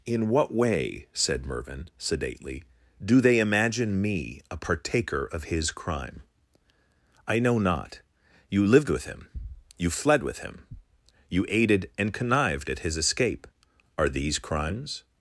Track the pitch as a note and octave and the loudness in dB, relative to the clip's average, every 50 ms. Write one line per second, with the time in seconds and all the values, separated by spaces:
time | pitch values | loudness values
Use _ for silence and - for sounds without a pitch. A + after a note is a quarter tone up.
0 | _ A#2+ A#2 A2+ A2 A2 A2+ C#3+ - - - A2+ A#2+ A#2+ G#2 D#2 B1 G1+ G1+ A1+ | _ -2 -2 0 0 2 2 2 2 2 2 0 2 2 2 0 -2 -4 -6 -10
1 | - _ _ - - - D#2+ B1+ B1+ C2 C2 B1 - - C2+ C2+ D#2+ - _ _ | -16 _ _ -2 -2 0 0 -4 -4 -6 -6 -8 -8 -10 -12 -12 -12 -14 _ _
2 | - - F2 D2 C2 B1+ B1 - - C#2 C2 C2+ - _ _ _ _ _ _ _ | -4 -4 -4 -2 -4 -6 -8 -10 -12 -12 -12 -12 -14 _ _ _ _ _ _ _
3 | G2 G2 A#2+ C3 A#2 B2 B2 A2+ G#2+ G#2 G#2 G#2 A2 A#2 A2 A#2+ B2 G#2+ G2 F#2+ | 2 6 6 8 8 8 6 6 4 4 4 2 2 2 0 0 -2 0 0 0
4 | G2+ G#2+ G#2+ E2 C2+ A1+ A#1+ - - _ - D#2+ - - F2 E2+ - - - B2 | 0 0 0 -2 -4 -6 -12 -16 -12 _ -12 -8 -4 -4 -4 -4 -2 -2 -2 -2
5 | G2 - - C#2 C2+ - - E2+ D#2+ - E2+ D#2+ D#2+ - - - - F2+ D#2+ C#2+ | -2 -2 -4 -4 -4 -4 -6 -10 -6 -4 -2 -2 -2 -2 -6 -6 -6 -6 -4 -4
6 | B1 A#1+ - - - _ _ _ _ _ _ _ _ _ _ _ _ _ _ _ | -6 -10 -14 -18 -20 _ _ _ _ _ _ _ _ _ _ _ _ _ _ _
7 | _ _ _ _ _ - G#2+ A#2 A#2+ B2 A#2+ A2+ G2+ F#2 F2 C2+ G1+ - - - | _ _ _ _ _ -2 0 2 2 2 2 4 2 2 2 0 -4 -10 -16 -20
8 | _ _ _ _ _ _ _ _ _ _ F#2+ G2 G2+ G2 A#2+ D3+ D3 G2+ D#2 - | _ _ _ _ _ _ _ _ _ _ 2 4 6 8 8 6 6 4 -2 -2
9 | - - - - - - _ - - - - - _ _ - - F2 E2+ - - | -4 -8 -12 -14 -16 -14 _ -12 -12 -12 -14 -16 _ _ -8 -2 -2 -2 -2 0
10 | - D3 D3+ - D2 B1+ B1 - - - - - - _ - - _ _ _ _ | 2 2 2 4 2 -4 -8 -8 -12 -14 -14 -14 -18 _ -18 -18 _ _ _ _
11 | _ _ _ _ _ _ E2+ F2+ - - - A2 A#2 G#2+ G#2 G2 F2+ - _ - | _ _ _ _ _ _ 0 0 0 2 2 2 4 4 4 2 2 -4 _ -4
12 | G2+ G#2+ G2+ - B2 A#2+ B2 C#3+ C#3 G2+ D2 C#2 - - C2 - - E2+ D#2 D#2+ | -4 -4 -2 -4 -2 0 0 2 2 0 -2 -4 -6 -8 -8 -6 -4 -4 -4 -2
13 | D#2 - - - B2+ G#2+ - - - - _ _ _ _ _ _ _ _ _ - | -2 -2 0 0 -2 -2 -2 -6 -14 -20 _ _ _ _ _ _ _ _ _ -2
14 | D#2 C#2+ C2 C2+ C#2+ D2+ C#2 - - - D#2+ D2+ D2+ D#2+ F#2+ A#2+ C#3+ D3 - - | -2 0 0 -2 -2 -2 -4 -4 -4 -4 -4 -4 -4 -4 -6 -6 -8 -10 -14 -14
15 | _ _ _ _ | _ _ _ _